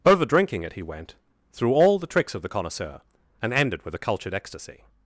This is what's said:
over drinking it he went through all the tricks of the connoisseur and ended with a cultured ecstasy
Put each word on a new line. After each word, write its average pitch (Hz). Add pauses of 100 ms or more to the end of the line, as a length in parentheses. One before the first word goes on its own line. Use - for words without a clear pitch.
over 175
drinking 135
it 80
he 98
went 78 (380)
through 120
all 185
the 175
tricks -
of 98
the 80
connoisseur 82 (400)
and 113
ended 127
with 82
a 87
cultured 92
ecstasy - (220)